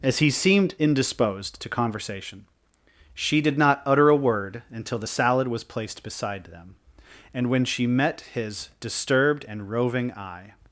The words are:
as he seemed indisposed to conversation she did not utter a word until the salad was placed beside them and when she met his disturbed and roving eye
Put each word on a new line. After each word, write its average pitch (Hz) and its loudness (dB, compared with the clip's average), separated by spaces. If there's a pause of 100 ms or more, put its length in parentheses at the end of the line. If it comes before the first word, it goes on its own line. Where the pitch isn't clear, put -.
as 135 2
he 151 2
seemed 190 2
indisposed 127 0
to - -12
conversation 104 -6 (680)
she - 0
did 143 2
not 143 4
utter 139 6
a 151 8
word 110 0
until 113 -6
the 104 -4
salad 127 2
was 117 -4
placed - -10
beside 101 -8
them 87 -20 (580)
and 123 -2
when 127 2
she 123 -2
met 135 0 (100)
his 107 -8 (100)
disturbed 139 0
and 104 -10
roving 123 -2
eye 95 -14 (180)